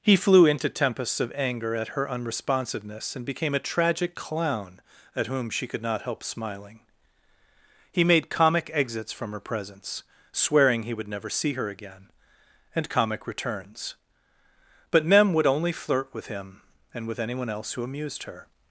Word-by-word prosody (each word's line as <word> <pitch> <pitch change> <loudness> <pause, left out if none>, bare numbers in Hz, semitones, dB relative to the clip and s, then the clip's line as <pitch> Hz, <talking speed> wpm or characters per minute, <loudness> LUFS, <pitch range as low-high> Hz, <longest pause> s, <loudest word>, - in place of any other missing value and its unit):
He 210 -2 +9
flew 185 -3 +9
into 150 -3 +2
tempests 130 -4 0
of 120 - -1
anger 120 -5 -2
at 110 0 -3
her 140 -1 -3
unresponsiveness 120 -3 -3
and 125 - -7
became 140 +3 -2
a 140 - +2
tragic 170 +3 0
clown 120 - -4 0.4
at 115 - -1
whom 125 -3 -4
she 125 - -2
could 120 - -6
not 110 -2 -1
help 120 -3 -7
smiling. 105 -1 -7 1.1
He 175 - +4
made 170 -2 +5
comic 165 +1 +4
exits 120 -7 -1
from 115 -3 -7
her 105 - -7
presence, 100 -2 -7 0.3
swearing 135 -6 +5
he 120 +2 -5
would 110 -1 -7
never 105 +1 -6
see 150 +4 0
her 125 -5 -3
again, 95 -1 -14 0.7
and - - -1
comic - - 0
returns. - - -6 1.0
But 160 -2 +5
Mem 200 +2 +8
would 160 -1 +4
only 160 +6 +2
flirt 135 -3 -2
with - - -9
him, 100 -5 -9 0.3
and 115 -1 -7
with 115 +1 -6
anyone 120 +1 -3
else 110 +1 -4
who 120 - -5
amused 140 +3 -6
her. - - -13
125 Hz, 165 wpm, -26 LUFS, 110-150 Hz, 1.1 s, He